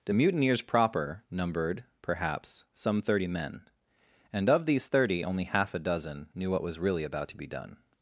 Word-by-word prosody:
The 205 - 0
mutineers 140 - +5
proper 110 -6 +1
numbered, 85 -1 -2 0.2
perhaps, - - -3
some 105 -1 +1
thirty 100 -4 +2
men, 85 -5 -6 0.6
and 100 -1 -1
of 165 0 +6
these 140 -4 +4
thirty 120 -11 +3
only 90 0 -2
half 100 0 +1
a 90 - -2
dozen 80 -3 -4
knew 95 +1 -3
what 95 - +1
was 85 -2 -5
really 90 -2 0
about 75 -2 -5
to - - -13
be - - -10
done. - - -10
95 Hz, 180 wpm, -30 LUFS, 85-115 Hz, 0.6 s, of